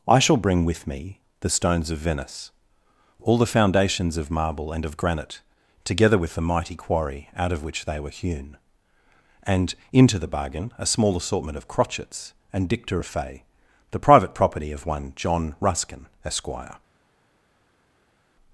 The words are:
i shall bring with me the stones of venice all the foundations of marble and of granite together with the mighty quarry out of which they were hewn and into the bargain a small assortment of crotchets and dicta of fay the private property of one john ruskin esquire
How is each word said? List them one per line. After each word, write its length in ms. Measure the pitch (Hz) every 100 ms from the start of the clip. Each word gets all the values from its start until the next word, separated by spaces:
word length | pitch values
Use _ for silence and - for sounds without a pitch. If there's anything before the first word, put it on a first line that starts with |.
| -
i 120 | 127
shall 180 | - 143
bring 280 | 98 90
with 220 | 82 82 -
me 340 | 69 85 - _ _
the 80 | 92
stones 420 | - 90 85 80
of 80 | 78
venice 520 | 82 73 67 - - _ _ _ _ _ _ _
all 180 | - 117
the 80 |
foundations 720 | 117 117 104 92 98 - 87 82
of 140 | 76
marble 400 | 80 80 78 76
and 120 | 80
of 140 | 78 73
granite 440 | 90 80 - - _ _ _ _
together 340 | - 95 110 107
with 180 | 82
the 60 | -
mighty 340 | 82 85 82
quarry 540 | 82 - 85 76 69 -
out 160 | - 90
of 120 | 82
which 220 | 76 -
they 140 | - 76
were 100 | 73
hewn 480 | - 92 76 71 73 _ _ _ _ _ _ _ _
and 320 | - 92 90 - _
into 260 | 127 127 104
the 100 | 90
bargain 440 | 76 71 - 117 -
a 80 |
small 300 | 98 - 104
assortment 420 | 90 - 95 76 73
of 100 | -
crotchets 680 | - 120 - - - - _ _
and 160 | 98 90
dicta 300 | - - 90
of 100 | 78
fay 380 | - 65 67 _ _ _ _ _
the 80 | -
private 340 | - 143 95
property 380 | - 95 85 76
of 140 | 73 80
one 280 | 73 71 67
john 400 | 90 85 80 -
ruskin 480 | 98 87 - 64 67 _
esquire 520 | 78 - - 62 62 - _ _ _ _ _ _ _ _ _ _ _ _ _ _ _ _ _